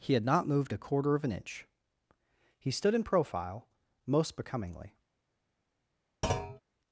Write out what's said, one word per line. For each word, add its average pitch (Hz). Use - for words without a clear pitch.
He -
had 110
not 151
moved 143
a -
quarter 143
of 147
an 131
inch. -
He -
stood 208
in 226
profile, 101
most 151
becomingly. 95